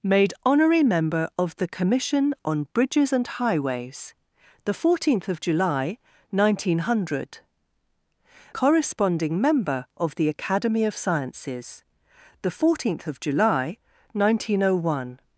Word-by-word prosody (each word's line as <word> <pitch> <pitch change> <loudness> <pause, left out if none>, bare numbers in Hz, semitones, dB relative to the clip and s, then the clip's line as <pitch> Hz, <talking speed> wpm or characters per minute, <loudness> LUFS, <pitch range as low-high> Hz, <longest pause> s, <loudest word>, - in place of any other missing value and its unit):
Made 195 0 +4
Honorary 315 +5 +5
Member 165 - +2
of 180 -2 -1
the 185 - -2
Commission 260 - +1
on 155 -1 -2
Bridges 270 +3 +2
and 245 -2 +1
Highways 140 - -3 0.5
the 205 - 0
fourteenth 300 - +1
of 180 -4 -3
July, 170 - -1 0.3
nineteen 200 -4 +2
hundred. 175 - -3 1.1
Corresponding 195 - +1
Member 205 - +1
of 165 -4 -3
the 160 -3 +1
Academy 210 +8 0
of 215 - 0
Sciences, 135 -6 -5 0.6
the - - -1
fourteenth 305 - 0
of 145 - -7
July, 155 - +1 0.4
nineteen 210 -1 +1
oh 190 -1 +3
one. 135 -7 -3
190 Hz, 115 wpm, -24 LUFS, 155-240 Hz, 1.1 s, Honorary